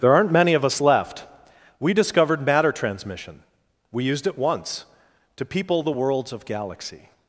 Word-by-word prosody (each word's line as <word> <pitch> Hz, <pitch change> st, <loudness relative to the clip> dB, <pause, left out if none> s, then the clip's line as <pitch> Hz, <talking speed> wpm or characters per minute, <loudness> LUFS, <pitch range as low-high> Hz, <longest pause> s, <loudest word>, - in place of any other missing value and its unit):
"There 125 Hz, +2 st, +6 dB
aren't 205 Hz, +6 st, +5 dB
many 170 Hz, 0 st, +5 dB
of 150 Hz, -3 st, +2 dB
us 135 Hz, -, 0 dB
left. 145 Hz, 0 st, +2 dB, 0.5 s
We 165 Hz, +9 st, +1 dB
discovered 160 Hz, -8 st, +2 dB
matter 150 Hz, +2 st, +4 dB
transmission. 95 Hz, -3 st, -8 dB, 0.5 s
We 120 Hz, +3 st, -4 dB
used 140 Hz, +5 st, -2 dB
it 195 Hz, -, -4 dB
once, -, -, -3 dB, 0.5 s
to -, -, -6 dB
people 180 Hz, -3 st, -2 dB
the 155 Hz, -, -1 dB
worlds 130 Hz, -1 st, -2 dB
of 115 Hz, -3 st, -12 dB
galaxy. 105 Hz, -4 st, -10 dB
145 Hz, 165 wpm, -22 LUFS, 125-165 Hz, 0.5 s, There